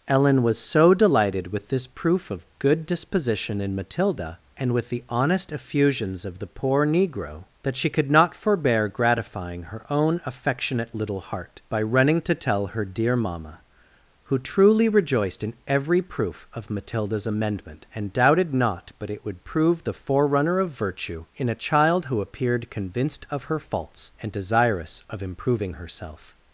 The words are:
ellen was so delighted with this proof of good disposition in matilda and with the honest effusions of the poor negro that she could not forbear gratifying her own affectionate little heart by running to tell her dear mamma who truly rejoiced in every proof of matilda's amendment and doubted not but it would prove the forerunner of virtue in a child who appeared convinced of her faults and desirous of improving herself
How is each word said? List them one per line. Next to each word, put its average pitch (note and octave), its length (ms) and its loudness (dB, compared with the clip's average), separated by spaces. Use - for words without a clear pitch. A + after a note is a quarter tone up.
ellen C3+ 340 4
was A#2 160 2
so E3 380 6
delighted G#2 560 2
with G2+ 180 -6
this B2+ 160 -2
proof - 460 -2
of F2+ 160 -10
good D#3 300 0
disposition B2 720 -2
in G2 140 -2
matilda F#2+ 640 -4
and B2+ 140 -2
with A#2+ 180 -2
the B2 200 -6
honest D3 420 0
effusions C3 760 0
of F#2 140 -8
the G2+ 80 -8
poor C#3 400 0
negro A#2 580 -2
that C3 120 -4
she - 140 -2
could C#3+ 200 -2
not D#3 260 4
forbear C#3 520 0
gratifying G2+ 760 -2
her G#2+ 280 -12
own D#3 320 0
affectionate - 680 -4
little G#2 260 -4
heart - 480 -10
by A2 140 -2
running C3 400 2
to E3+ 120 -2
tell G2+ 340 -2
her G#2 180 -4
dear A2+ 280 0
mamma E2+ 460 -4
who C3+ 140 0
truly G#3+ 500 4
rejoiced C3+ 560 0
in G#2+ 100 -6
every C#3 320 2
proof B2 540 -6
of A#2 160 -10
matilda's G#2 560 -4
amendment G#2+ 580 -4
and G#2 180 -6
doubted D3+ 420 4
not A#2 440 0
but G#2 120 -8
it G#2 160 -8
would F#2 180 -8
prove E3 400 0
the G#2+ 100 -4
forerunner C#3+ 680 2
of F#3 100 0
virtue F2+ 640 -6
in B2 160 -2
a A2 100 -4
child D#3+ 460 2
who B2 160 0
appeared A#2+ 480 -2
convinced A2 580 -4
of C#3+ 160 -6
her D#3+ 140 -4
faults - 540 -8
and G#2+ 100 -6
desirous G2+ 800 0
of G2+ 120 -8
improving G2 520 -2
herself D#2 640 -12